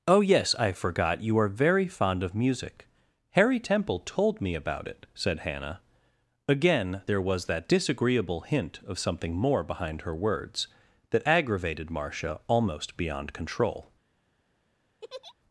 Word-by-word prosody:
"Oh, 190 +4 +9
yes, 195 -2 +5
I - - +1
forgot - - -1
you 110 0 +1
are 110 -1 +5
very 165 - +3
fond 95 - -1
of 95 - -4
music. 125 +4 -2 0.4
Harry 230 +7 +5
Temple 205 -3 0
told 210 +2 0
me 90 -3 -2
about 75 - -5
it," - - -13
said - - -2
Hannah. 70 - -6 0.7
Again 140 - +3
there 100 -2 0
was 95 -1 -1
that 80 -1 -3
disagreeable 125 - +2
hint - - -3
of - - -8
something 85 0 -3
more 135 +9 +2
behind 80 -4 -6
her 85 - -6
words, 80 - -2 0.4
that 115 - +1
aggravated 95 - +2
Marcia 75 0 -5
almost 115 -10 0
beyond 75 -4 -5
control. - - -3
105 Hz, 140 wpm, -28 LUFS, -, 0.7 s, Oh